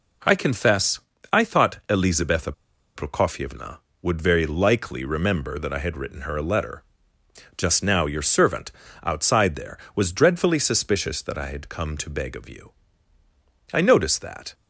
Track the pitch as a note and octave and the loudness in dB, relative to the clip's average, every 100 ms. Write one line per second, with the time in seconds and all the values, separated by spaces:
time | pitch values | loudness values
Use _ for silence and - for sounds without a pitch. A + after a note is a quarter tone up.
0 | _ _ - G3 D3+ A#2+ A#2+ G2+ - - | _ _ 2 2 2 2 2 2 0 -4
1 | _ _ - G3+ A3+ E3+ A2 - - G2+ | _ _ 0 0 2 2 2 0 -2 2
2 | F#2 E2 D#2+ D#2+ - - _ _ _ - | 2 0 0 0 -2 -10 _ _ _ -12
3 | - - F#2 - - - A#1 - _ _ | -8 0 0 0 -10 -10 -14 -16 _ _
4 | F2 E2 F2 E2+ D#2 D#2 G2+ A#2+ - B1+ | -2 0 2 2 2 2 2 2 -2 -10
5 | C2+ D#2 G2 F2+ C2+ D2 D2 C#2 D#2+ C#2 | -6 -2 0 0 -4 -6 -6 -4 -6 -6
6 | C2+ - C#2+ D2+ D#2 G#2 A1+ - _ _ | -10 -10 -8 -4 -2 -2 -2 -14 _ _
7 | _ _ _ - - - F2+ - F#2+ F#2+ | _ _ _ -20 -18 -4 -2 0 0 0
8 | D2+ D2 D2 - E3+ A1 - - - - | 0 -2 0 4 2 2 -10 -20 -20 -8
9 | - D#2 - A#2 G2 D2 - - - - | -4 -2 2 4 2 0 -10 -14 -6 -2
10 | F#2 E2+ E3 F3 F3+ D#3 - A2+ - G2 | -2 4 4 6 2 2 0 -2 0 0
11 | - - - - C#2+ C#2 - - D#2 D2+ | 0 -6 -6 -6 -6 -8 -10 -8 -6 -6
12 | - D2 C2 - A#1 A1+ - _ _ _ | -6 -6 -6 -10 -14 -18 -20 _ _ _
13 | _ _ _ _ _ _ _ - G3 B3 | _ _ _ _ _ _ _ 0 6 6
14 | - - - - - - | 4 -4 -6 -14 -16 -18